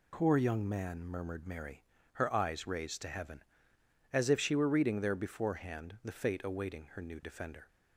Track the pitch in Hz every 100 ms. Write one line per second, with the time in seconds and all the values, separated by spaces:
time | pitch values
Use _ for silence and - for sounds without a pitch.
0 | _ - 165 147 123 113 101 101 92 87
1 | 87 90 85 85 87 85 76 71 _ _
2 | _ - 123 113 90 82 - 90 80 -
3 | 90 92 80 73 _ _ _ _ _ _
4 | _ 135 123 139 - 147 147 151 135 104
5 | 101 95 98 - 110 92 92 78 85 101
6 | 110 - 120 92 98 95 98 82 76 -
7 | 85 80 82 - 87 78 - _ _